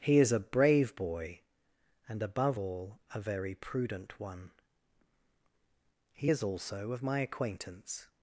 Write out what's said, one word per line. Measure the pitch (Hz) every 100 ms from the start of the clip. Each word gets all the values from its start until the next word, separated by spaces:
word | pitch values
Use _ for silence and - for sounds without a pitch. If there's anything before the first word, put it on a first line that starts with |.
He | - 147
is | 127
a | 113
brave | 98 123 147 147 127
boy, | - 90 82 80 85 _ _ _ _ _ _ -
and | 110
above | 104 123 135 113
all | 95 90 95 110 _
a | 110
very | 104 98 95 98
prudent | - 131 123 95 95 -
one. | 101 90 90 _ _ _ _ _ _ _ _ _ _ _ _ _ _ _ _
He | - 143
is | 147
also | 104 95 - 98 104
of | 123
my | 131 139
acquaintance. | 131 - 123 95 - 92 - - - _